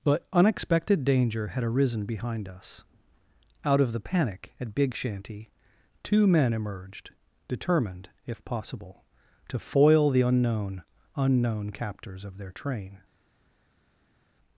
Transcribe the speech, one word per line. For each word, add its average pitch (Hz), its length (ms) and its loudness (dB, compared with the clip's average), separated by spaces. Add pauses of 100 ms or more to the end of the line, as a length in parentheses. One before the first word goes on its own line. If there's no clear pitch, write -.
But 147 300 0
unexpected 175 720 2
danger 117 440 0
had 120 140 -4
arisen 117 420 0
behind 110 440 -6
us. - 340 -16 (800)
Out 139 160 2
of 123 140 2
the 113 60 -2
panic 131 600 -2
at 117 140 -8
Big 139 220 0
Shanty 104 560 -8 (500)
two 208 240 2
men 156 280 4
emerged, 98 580 -8 (360)
determined, 110 640 -2 (160)
if - 180 -8
possible, 104 600 -8 (440)
to - 120 -6
foil 151 500 6
the 131 120 4
unknown 117 600 0 (340)
unknown 120 540 0
captors 101 560 -10
of 95 140 -12
their 95 120 -10
train. 98 480 -8 (1600)